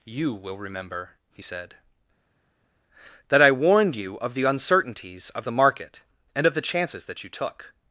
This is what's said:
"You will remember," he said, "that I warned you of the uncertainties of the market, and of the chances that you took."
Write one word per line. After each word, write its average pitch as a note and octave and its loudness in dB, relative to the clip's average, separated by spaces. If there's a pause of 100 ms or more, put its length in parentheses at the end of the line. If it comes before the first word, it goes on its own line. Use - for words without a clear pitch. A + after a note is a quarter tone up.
"You B2+ -4
will G2 -8
remember," F#2 -10 (200)
he F#2 -16
said, F2+ -12 (1500)
"that C#3 4
I C#3 8
warned F3 4
you G2+ -8
of A#2+ -6
the C3 -2
uncertainties C3 -2
of G#2+ -10
the B2 -4
market, B2+ 2 (340)
and C#3+ 0
of D#3 4
the D#3 -2
chances F3 -4
that - -12
you F#2+ -16
took." - -10 (160)